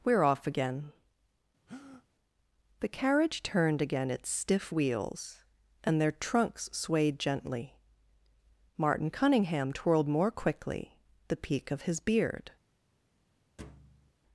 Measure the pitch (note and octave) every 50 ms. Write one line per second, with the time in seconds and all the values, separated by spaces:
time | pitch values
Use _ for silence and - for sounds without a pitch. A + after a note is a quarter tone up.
0 | - A#3+ B3 G#3 D#3 C#3+ C#3 - - D3+ C3+ C#3 C3 B2+ B2+ C#3 D3 D3 - _
1 | _ _ _ _ _ _ _ _ _ _ _ _ _ _ A#3 C4+ C#4+ C4+ C4 B3+
2 | _ _ _ _ _ _ _ _ _ _ _ _ _ _ _ _ - G3+ - -
3 | C4+ C4 C#4 D4 D#4+ D#4+ - - - - - F3 E3 D#3+ D3+ C#3+ D3+ C#3 D3 C3
4 | C3 C3 B2+ - - - - - - - F#3 G3 - - E3 D#3+ D3 C3 A#2+ G#2+
5 | F2+ - - - - - - - _ _ _ _ _ _ _ _ - D#3+ D#3+ D#3
6 | D#3 D#3 - _ - - - A#3 A3+ - - - - - - - - - D#3+ D#3
7 | D3+ D3+ C#3 C#3 - D3 C#3 - - D3 B2+ A#2+ C3 C3+ - _ _ _ _ _
8 | _ _ _ _ _ _ _ _ _ _ _ _ _ _ _ - D#3+ D3+ - -
9 | D3+ D#3 - - - - C#4 A3+ G3+ D#3+ E3+ D3 C3+ C3+ C#3+ - - F3 E3 D#3
10 | D3+ D3 D3 D3+ F#3 A3+ - - - D#3+ D3 _ - C#3 - - - - _ _
11 | _ _ _ _ _ _ B3 - - - D3+ B2+ - - C#3+ C#3 - F#3+ E3 D#3+
12 | _ - A3 A3+ F3 - - - - - - _ _ _ _ _ _ _ _ _
13 | _ _ _ _ _ _ _ _ _ _ _ - - - - - - - _ _
14 | _ _ _ _ _ _